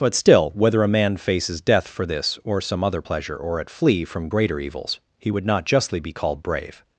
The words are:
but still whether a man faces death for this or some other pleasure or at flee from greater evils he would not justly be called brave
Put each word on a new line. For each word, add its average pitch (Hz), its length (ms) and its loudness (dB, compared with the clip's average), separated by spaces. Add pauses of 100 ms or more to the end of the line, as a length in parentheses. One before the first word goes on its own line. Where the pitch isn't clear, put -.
but 123 140 0
still 92 400 6
whether 110 260 4
a 104 60 4
man 104 300 2
faces 90 440 -4
death 104 260 4
for 92 200 -8
this 78 360 -6
or 101 160 -4
some 92 240 -4
other 90 200 -2
pleasure 78 340 -8
or 80 240 -6
at - 100 -8
flee 101 360 0
from 80 240 -8
greater 90 340 -2
evils 69 400 -10 (180)
he - 120 -4
would 101 160 -4
not 101 180 0
justly 113 380 0
be 78 100 -10
called 76 320 -4
brave 71 400 -8 (160)